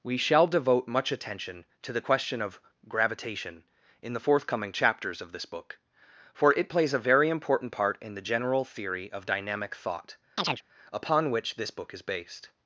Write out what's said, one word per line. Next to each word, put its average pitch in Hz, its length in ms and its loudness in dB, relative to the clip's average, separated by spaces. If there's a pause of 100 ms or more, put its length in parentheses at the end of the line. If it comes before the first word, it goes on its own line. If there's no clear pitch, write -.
We 123 140 -2
shall 156 300 6
devote 131 400 2
much 127 240 -2
attention 95 540 -10 (180)
to 131 100 -10
the 113 80 -2
question 131 420 0
of 98 180 -8 (280)
Gravitation 110 800 -4 (360)
in 120 120 -6
the 117 80 -4
forthcoming 127 500 2
chapters 101 500 0
of 87 120 -12
this 87 120 -10
book, - 320 -12 (560)
for - 240 6
it 175 120 0
plays 160 240 2
a 131 60 0
very 131 300 6
important 139 440 0
part 101 280 0
in 107 140 -10
the 98 60 -8
general 123 420 0
theory 95 480 -8
of 98 140 -10
Dynamic 101 500 -4
Thought, - 400 -8 (760)
upon 156 380 0
which 113 260 -2
this 110 140 -6
book - 240 -12
is 90 80 -14
based. - 500 -8 (140)